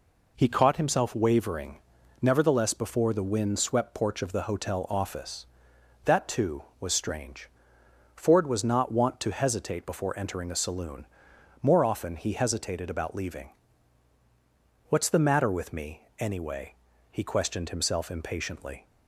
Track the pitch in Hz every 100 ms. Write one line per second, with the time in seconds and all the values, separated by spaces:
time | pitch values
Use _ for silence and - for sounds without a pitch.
0 | _ _ _ - 123 - 135 147 151 139
1 | 120 113 113 117 110 80 69 73 _ _
2 | _ _ 127 131 160 131 110 - 110 123
3 | 113 104 95 107 101 101 - 123 - -
4 | 107 - 92 101 - 101 - 95 - 101
5 | 95 73 - - - _ _ _ _ _
6 | - 151 - - 95 71 - _ 95 -
7 | - 78 71 67 - _ _ _ _ _
8 | _ - - 175 151 113 117 120 127 113
9 | 123 - 110 - 139 110 - 87 - -
10 | 98 - 95 92 87 87 - 90 82 65
11 | - _ - - - - 131 175 120 104
12 | 87 82 110 95 123 113 - 90 90 87
13 | 82 101 92 78 71 _ _ _ _ _
14 | _ _ _ _ _ _ _ _ _ 156
15 | - 170 147 143 120 90 - 85 76 80
16 | _ - 113 95 78 69 69 _ _ _
17 | _ - 101 104 92 95 85 87 - 87
18 | - 85 - 85 - 82 69 69 _ _